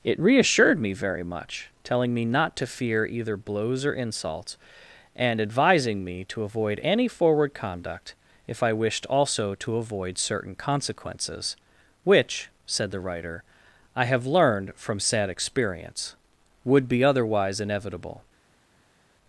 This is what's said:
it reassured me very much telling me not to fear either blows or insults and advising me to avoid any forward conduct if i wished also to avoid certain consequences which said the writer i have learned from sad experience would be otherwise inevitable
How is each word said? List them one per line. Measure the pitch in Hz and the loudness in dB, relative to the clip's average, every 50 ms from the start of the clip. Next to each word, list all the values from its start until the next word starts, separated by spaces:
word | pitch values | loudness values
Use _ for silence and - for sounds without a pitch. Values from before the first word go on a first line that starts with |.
| _ | _
it | - - - | 0 0 2
reassured | 156 208 269 262 - - - - 226 - 277 160 | 4 6 6 6 6 6 6 6 6 6 6 2
me | 113 98 95 | 0 -2 -2
very | - 95 98 90 80 87 | -2 -2 -2 -2 -4 -6
much | 87 87 78 - - - - - - _ _ _ | -6 -8 -8 -10 -10 -14 -14 -14 -16 _ _ _
telling | - 127 123 123 123 120 | -2 0 2 2 2 0
me | 117 117 | 0 0
not | 113 120 147 160 - _ | 2 2 2 0 0 _
to | - 139 | -6 -6
fear | 123 - - 127 117 110 110 107 | -6 -4 -4 -2 0 2 0 0
either | - - 120 117 110 107 | 0 -4 -6 -4 -4 -6
blows | 98 104 - 101 101 107 120 127 131 135 | -6 -6 -4 -4 -2 -2 -2 -2 -2 -2
or | 147 - | -2 -2
insults | 131 123 113 104 - - 85 78 85 - - - _ - - - - - - - - - _ _ | -2 -4 -4 -6 -6 -6 -6 -6 -6 -10 -12 -16 _ -20 -20 -20 -20 -20 -20 -20 -20 -20 _ _
and | - 123 120 117 110 | -2 0 0 2 0
advising | 110 104 110 131 147 175 190 160 127 117 104 98 92 | -2 0 2 4 4 6 6 4 2 0 -2 -4 -4
me | 90 90 90 95 - | -6 -8 -8 -10 -10
to | - 113 107 | -6 -6 -6
avoid | 101 104 113 110 104 104 101 | -4 -2 -2 -2 -2 -2 -2
any | - 151 196 233 254 240 | 0 0 0 2 0 -2
forward | - - 175 160 156 147 151 143 | 0 2 2 4 4 4 2 0
conduct | - - - 101 90 87 87 85 82 92 _ - - _ _ _ _ _ _ | -2 -8 -8 -8 -8 -8 -8 -10 -10 -10 _ -18 -20 _ _ _ _ _ _
if | - 120 - | -12 -4 0
i | 123 117 | 0 0
wished | 110 110 113 110 - - - | 2 2 0 0 0 -2 -4
also | - 135 139 143 - - - 110 101 98 | 0 2 2 2 2 0 -2 -2 -2 -4
to | - - 120 113 | -6 -4 -4 -2
avoid | 117 113 117 107 95 92 92 92 | -4 -4 -4 -6 -6 -6 -6 -4
certain | - - - 110 98 - 95 92 | -4 -4 -2 -4 -4 -6 -8 -12
consequences | - - 143 143 143 - - 104 - - 87 87 92 - - 87 98 98 - - _ _ _ _ _ _ _ _ _ _ | -6 -2 -2 -2 0 -2 -4 -8 -8 -10 -14 -10 -8 -8 -8 -8 -8 -8 -8 -10 _ _ _ _ _ _ _ _ _ _
which | 175 202 160 120 - - - - - _ _ _ | 4 6 6 4 2 -6 -10 -10 -12 _ _ _
said | - - - 113 95 | -8 -4 -4 -4 -4
the | 101 95 | -4 -6
writer | 90 92 87 85 85 85 82 - - _ _ _ _ _ _ _ _ _ _ | -6 -6 -6 -6 -8 -8 -10 -10 -14 _ _ _ _ _ _ _ _ _ _
i | 123 127 | -2 2
have | 120 135 120 120 | 2 2 2 2
learned | 131 151 185 165 131 107 98 98 95 - | 2 4 6 6 6 4 2 -2 -6 -10
from | - - - 113 98 | -10 -6 -6 -4 -2
sad | - - - 110 101 95 | 0 0 2 2 0 0
experience | 87 - - - _ 135 120 101 90 80 82 82 - - - - - _ _ _ _ _ _ _ _ _ | -2 -6 -6 -2 _ 0 0 0 -2 -6 -10 -12 -10 -10 -10 -10 -12 _ _ _ _ _ _ _ _ _
would | _ 123 135 139 131 | _ 6 6 6 6
be | 123 127 120 | 4 2 4
otherwise | 131 143 139 127 117 110 110 101 98 98 98 98 | 4 4 4 4 2 2 2 0 0 0 -2 -4
inevitable | 107 104 104 101 104 98 90 87 - 85 82 - _ _ _ _ _ _ _ _ _ _ _ _ _ _ _ _ _ _ _ _ _ | -4 -2 -2 -4 -4 -6 -10 -10 -10 -12 -14 -14 _ _ _ _ _ _ _ _ _ _ _ _ _ _ _ _ _ _ _ _ _